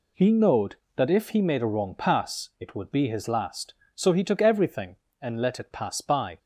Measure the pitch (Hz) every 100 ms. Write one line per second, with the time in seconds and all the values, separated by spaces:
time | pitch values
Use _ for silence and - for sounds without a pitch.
0 | _ _ 190 226 214 120 101 - _ -
1 | 131 196 - 214 185 139 113 104 98 -
2 | - 139 95 - - _ 113 107 95 143
3 | 139 110 107 117 92 - - _ _ -
4 | 190 175 202 202 220 214 170 - 92 95
5 | _ _ 127 117 123 - - - 104 -
6 | - 143 101 82